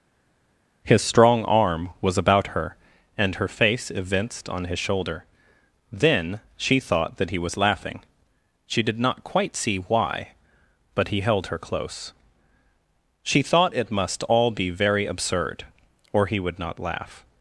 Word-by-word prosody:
His - - +6
strong 115 -1 +6
arm 90 -6 +2
was 95 0 0
about 100 0 +4
her - - -5 0.4
and 95 -4 +1
her 95 - -2
face 120 +4 +2
evinced 95 +4 -4
on 90 -1 -5
his 90 0 -5
shoulder. 95 -2 -3 0.7
Then 85 +5 +2 0.2
she 130 0 +3
thought 125 -1 -2
that 95 - -2
he 90 - -3
was 85 +2 -5
laughing 100 -3 0 0.6
she 115 - 0
did 115 0 -2
not 125 +1 -1
quite 190 +1 -1
see 105 -5 0
why 110 +4 -1 0.7
but - - 0
he 100 -1 -2
held 100 -4 0
her - - -5
close. - - -7 1.1
She 145 - +3
thought 170 +5 +3
it 120 -5 -2
must 100 -4 -2
all 120 +1 +4
be 95 -5 -3
very 100 +3 +1
absurd 85 - -3 0.5
or 100 -1 +3
he 100 +1 -2
would 90 -1 -5
not 85 -2 -8
laugh. - - -8
100 Hz, 150 wpm, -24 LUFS, 90-115 Hz, 1.1 s, His